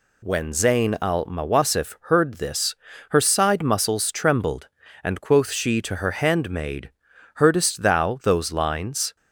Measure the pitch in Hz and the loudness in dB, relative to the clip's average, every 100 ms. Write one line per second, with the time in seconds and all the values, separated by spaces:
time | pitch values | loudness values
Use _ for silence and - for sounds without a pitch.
0 | _ _ 95 90 78 76 117 123 113 104 | _ _ -4 -2 -2 0 2 2 0 -2
1 | 95 87 - 87 78 127 147 - 76 - | -2 -2 -2 -6 0 0 2 -2 -4 -12
2 | - 170 156 110 71 143 - - - - | 0 0 0 -4 -8 -4 -6 -8 -20 -20
3 | - 151 - - 196 202 147 104 - 110 | 0 2 2 2 2 2 0 0 0 -2
4 | - - 160 139 92 65 - _ - - | -4 0 0 2 0 -4 -12 _ -20 -8
5 | - 92 - 143 131 - 123 113 - 90 | -6 -6 4 4 4 -4 -2 -2 -2 -4
6 | 95 - 151 170 110 90 73 69 - _ | -4 -2 -2 0 -2 -4 -4 -8 -12 _
7 | _ - - - 151 170 - - 104 85 | _ -20 -20 2 4 4 -2 0 2 2
8 | 82 131 104 87 76 80 78 78 101 139 | 0 -2 0 0 0 -2 -2 -2 -6 -6
9 | - _ _ | -6 _ _